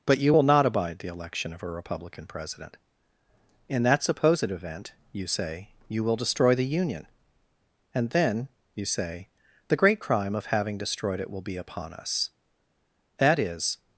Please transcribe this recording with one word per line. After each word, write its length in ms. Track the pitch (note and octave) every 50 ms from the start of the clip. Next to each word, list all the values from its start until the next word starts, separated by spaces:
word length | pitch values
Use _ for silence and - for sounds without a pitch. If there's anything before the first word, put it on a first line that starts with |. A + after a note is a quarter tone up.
| _
But 140 | - C#3 C3
you 140 | C#3 C#3+
will 120 | D3+ D#3+ C3+
not 220 | C#3 D3 D3 C#3
abide 340 | B2+ G#2+ G#2+ F2 E2+ E2+ -
the 100 | - F2+
election 440 | F2 F2 E2+ E2+ - - - F2 E2
of 100 | E2+ -
a 60 | F2
Republican 580 | E2+ E2+ - - - E2 F2 F2 - - D#2
President! 500 | - - D#2+ D#2 D#2 - - D#2+ D#2+ - _ _ _ _ _ _ _ _ _ _ _ _ _ _ _ _ _ _
In 160 | - C#3 B2 A#2+
that 200 | A#2+ C3+ D3 -
supposed 480 | - D#3 - - D#3 E3+ E3 - F#2+
event, 420 | F#2+ E2+ F2+ E2 D#2+ F2 G#2 - _ _ _ _ -
you 140 | G2+ F#2
say, 460 | F2 - - F#2+ D#2+ D#2+ F2 G2 - _ _ _ _
you 140 | A2 A2 A2
will 140 | A2+ A2+
destroy 380 | G#2+ - - - - C3 B2 B2+
the 100 | B2+ C3
Union; 420 | C3 D3 F3 F#3 D#3 G2+ D#2+ - _ _ _ _ _ _ _ _ _ _ _ _ _ _ _ _ _ _
and 160 | C3 A#2 A#2
then, 380 | - E3+ E3+ B2 G2+ A2+ B2+ - _ _ _ _ _
you 100 | G#2+ G2+
say, 440 | - - - F#2 E2+ E2+ F2 F#2 _ _ _ _ _ _ _ _ _
the 80 | D#3
great 240 | - F#3 G3 G#3+
crime 380 | - - - B2 G#2 G2 G2 G#2
of 100 | G#2+ -
having 320 | - - G#2+ G#2 G#2+ G#2
destroyed 420 | G2 G2 - - - - G2+ F#2 F#2+
it 100 | F#2+ -
will 120 | G2+ F#2+
be 140 | F#2 G#2 F#2
upon 380 | F2+ F2+ - - F2+ D#2+ E2 E2+
us! 360 | - - - - - - - _ _ _ _ _ _ _ _ _ _ _ _ _ _ _ _ _
That 200 | - C3+ C#3+ E3
is 400 | D3+ A2 F2 E2+ E2+ - - - _ _ _ _